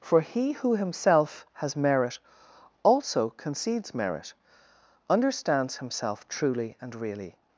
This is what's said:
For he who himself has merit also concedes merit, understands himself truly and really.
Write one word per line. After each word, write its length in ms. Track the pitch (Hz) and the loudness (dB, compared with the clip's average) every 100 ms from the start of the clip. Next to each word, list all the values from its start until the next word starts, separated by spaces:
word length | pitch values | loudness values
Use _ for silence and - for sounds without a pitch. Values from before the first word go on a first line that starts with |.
For 200 | - 165 | 4 4
he 320 | 156 233 269 | 4 -2 -2
who 220 | 294 247 | 0 0
himself 680 | 220 190 - 196 160 151 - - | 0 -2 2 6 6 4 -6 -20
has 220 | - 147 | -8 -6
merit 420 | 147 143 135 120 - _ _ - - - _ | 0 2 4 0 -4 _ _ -20 -20 -20 _
also 480 | 202 262 - - 113 | 4 4 2 -2 -2
concedes 640 | - 156 143 226 233 - | -4 -8 -6 -4 -4 -6
merit, 400 | 127 98 78 - _ _ _ _ _ _ _ - | -4 -4 -4 -10 _ _ _ _ _ _ _ 0
understands 680 | 196 269 254 - 143 135 - | 2 2 -2 -2 0 -2 -6
himself 480 | 127 - 113 107 - | -10 -6 -6 -6 -10
truly 500 | - 143 120 113 - | -4 -2 -2 -6 -10
and 140 | 123 | -14
really. 420 | 113 113 101 92 _ _ | -10 -8 -8 -12 _ _